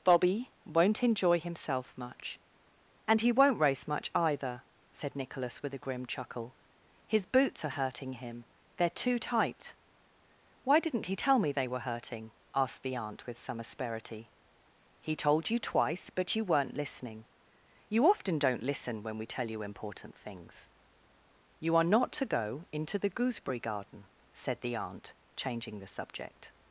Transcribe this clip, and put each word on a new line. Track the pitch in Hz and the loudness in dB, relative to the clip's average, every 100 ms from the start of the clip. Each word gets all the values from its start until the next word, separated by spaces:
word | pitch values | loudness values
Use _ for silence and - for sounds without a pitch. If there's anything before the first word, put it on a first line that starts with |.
"Bobby | - 175 180 208 254 _ | 8 8 6 2 -4 _
won't | - 160 185 214 | -2 4 4 4
enjoy | 240 214 180 175 | 2 4 4 2
himself | 170 170 - 131 127 | 0 -6 -2 -4 -4
much, | - 123 - - - _ _ _ _ _ _ - | -10 -12 -10 -12 -12 _ _ _ _ _ _ 2
and | 220 | 4
he | 233 | 4
won't | 233 277 165 | 6 6 6
race | 147 135 - | 2 2 -2
much | 151 - | -4 -2
either," | 175 165 143 131 123 _ _ _ | 2 2 2 -2 -6 _ _ _
said | - 143 | -8 -6
Nicholas | 139 131 - 123 - | -4 -6 -4 -4 -4
with | 143 | -6
a | 135 | -6
grim | 135 127 127 | -6 -6 -6
chuckle; | - 123 123 113 - _ _ _ _ | -6 -6 -8 -8 -12 _ _ _ _
"his | _ 220 180 | _ 0 4
boots | 254 277 - | 4 4 0
are | 147 143 | -6 -2
hurting | 135 - 131 | -2 -2 -8
him. | 123 123 120 120 _ _ - | -8 -10 -12 -14 _ _ -2
They're | 175 - | 0 2
too | 247 240 | 0 0
tight." | - 233 151 - - - _ _ _ _ _ _ _ _ | 0 0 0 -2 -12 -14 _ _ _ _ _ _ _ _
"Why | 254 302 | 4 4
didn't | 320 226 | 4 -2
he | 175 | -2
tell | 190 269 262 | 0 4 4
me | 160 | 4
they | 139 131 | 0 -2
were | 123 | -2
hurting?" | 123 120 - 113 110 _ _ | -2 -4 -4 -8 -10 _ _
asked | 139 131 - | 0 0 0
the | 131 | -4
aunt | 127 107 101 - | -4 -4 -6 -10
with | 117 | -8
some | - 117 | -6 -4
asperity. | 113 - 123 113 - 110 113 _ _ _ _ _ _ _ | -6 -4 -4 -4 -6 -10 -12 _ _ _ _ _ _ _
"He | - | -4
told | 156 151 156 160 | 0 4 4 2
you | 233 | -2
twice, | - 147 120 170 - | 0 2 2 -2 -4
but | - 180 | -2 -2
you | 220 | -2
weren't | 196 151 135 | 2 2 2
listening. | - 143 - 120 110 - _ _ _ _ _ _ | -4 -4 -4 -6 -12 -16 _ _ _ _ _ _
You | 214 294 | 4 4
often | 415 - 160 | 4 0 2
don't | 139 123 | 2 2
listen | 127 - - 110 | -2 -2 -2 -4
when | 110 110 | -6 -6
we | 110 | -6
tell | - 117 | -4 -4
you | 110 | -4
important | 104 104 104 101 - - | -6 -6 -8 -8 -14 -12
things." | - 92 85 - - _ _ _ _ _ _ _ _ _ | -12 -12 -14 -18 -20 _ _ _ _ _ _ _ _ _
"You | 160 | 2
are | 165 165 | 4 6
not | 214 262 | 4 2
to | - | -2
go | - 135 107 131 - | 0 0 0 -6 -6
into | 151 156 196 | -6 -4 -2
the | 202 | -2
gooseberry | - 247 - - 123 | 0 -2 -2 -4 -4
garden," | 113 104 101 107 98 _ _ | -4 -6 -8 -18 -20 _ _
said | - - 120 | -6 -4 -2
the | 123 | -2
aunt, | 117 95 104 - - _ | -4 -6 -8 -14 -18 _
changing | - - 117 110 104 | -6 -4 -4 -6 -8
the | 95 | -8
subject. | - - - - _ - _ _ | -8 -8 -10 -12 _ -20 _ _